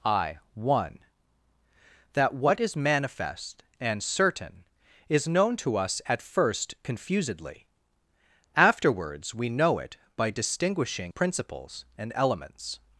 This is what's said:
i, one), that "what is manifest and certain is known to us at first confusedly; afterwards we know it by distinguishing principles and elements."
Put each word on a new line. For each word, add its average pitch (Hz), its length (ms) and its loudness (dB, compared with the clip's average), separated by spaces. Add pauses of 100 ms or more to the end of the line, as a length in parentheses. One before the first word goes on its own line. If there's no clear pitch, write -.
i, 90 360 0 (160)
one), 110 420 0 (1160)
that 135 200 2
"what 139 260 4
is 233 160 -2
manifest 139 840 -2 (180)
and 110 220 -4
certain - 640 0 (440)
is 151 200 2
known 196 280 4
to 123 200 -2
us 95 320 -2
at 120 160 0
first - 580 0
confusedly; 117 880 -6 (880)
afterwards 104 800 2
we 117 120 -2
know 131 300 2
it 65 200 -10 (180)
by 113 160 0
distinguishing 120 840 -2
principles - 760 -4 (140)
and 110 180 -8
elements." - 640 -2 (200)